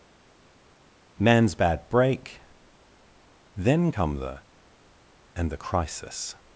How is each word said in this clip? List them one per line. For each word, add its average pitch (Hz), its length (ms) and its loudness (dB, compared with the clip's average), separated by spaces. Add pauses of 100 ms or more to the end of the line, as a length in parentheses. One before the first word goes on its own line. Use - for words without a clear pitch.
(1160)
Man's 113 380 4
Bad 85 340 0
Break. 127 520 0 (1120)
Then 147 380 2
come 78 260 -2
the 65 240 -10 (960)
and 85 160 -2
the 71 60 -8
crisis. - 760 -6 (200)